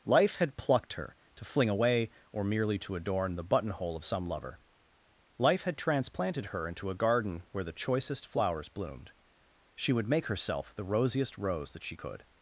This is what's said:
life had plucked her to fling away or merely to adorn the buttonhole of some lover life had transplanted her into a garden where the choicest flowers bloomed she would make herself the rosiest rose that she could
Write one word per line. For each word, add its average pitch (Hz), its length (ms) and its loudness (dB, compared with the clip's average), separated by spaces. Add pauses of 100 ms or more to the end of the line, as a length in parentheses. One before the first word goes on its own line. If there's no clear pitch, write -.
life 165 320 6
had 156 200 0
plucked - 360 2
her - 220 -10 (200)
to - 100 -14
fling 127 240 4
away 117 400 4 (220)
or 107 120 -2
merely 107 360 2
to 98 160 -6
adorn 95 400 0
the 87 80 -6
buttonhole 95 520 0
of 80 100 -8
some 90 200 -2
lover 69 340 -6 (800)
life 156 260 2
had 170 140 -4
transplanted 147 720 -2
her 85 200 -4
into 85 220 -6
a 92 60 -2
garden 104 560 2
where 95 120 -2
the 85 80 -4
choicest - 540 -2
flowers 90 440 -2
bloomed 73 420 -10 (640)
she - 180 0
would 113 140 2
make 151 200 2
herself - 480 -2
the 107 80 -6
rosiest 120 540 0
rose 90 360 -2
that - 100 -12
she - 140 -8
could 50 300 -10 (180)